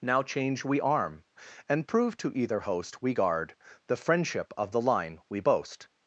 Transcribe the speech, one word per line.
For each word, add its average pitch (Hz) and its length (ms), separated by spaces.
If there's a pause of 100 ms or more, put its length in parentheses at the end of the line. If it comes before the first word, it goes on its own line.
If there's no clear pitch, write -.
Now 127 220
change 135 420
we 139 160
arm, 98 440 (440)
and 147 180
prove 233 300
to 151 160
either 113 280
host 90 400
We 127 120
guard 87 440 (320)
the 123 100
friendship 165 600
of 101 140
the 117 100
line 90 380 (100)
we 101 120
boast." 95 480 (180)